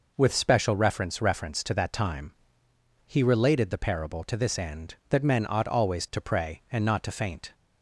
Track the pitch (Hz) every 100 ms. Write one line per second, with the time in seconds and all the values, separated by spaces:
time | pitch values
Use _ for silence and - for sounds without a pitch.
0 | _ - 131 - - 123 - 101 104 -
1 | 92 - 107 87 80 73 - 98 90 -
2 | 101 71 73 _ _ _ _ _ _ _
3 | _ 147 127 120 127 151 101 98 - 85
4 | 78 80 - 110 123 - 85 76 82 -
5 | _ 143 143 123 107 107 113 120 101 87
6 | - - - 95 80 82 _ 120 107 104
7 | - - 104 82 - _ _ _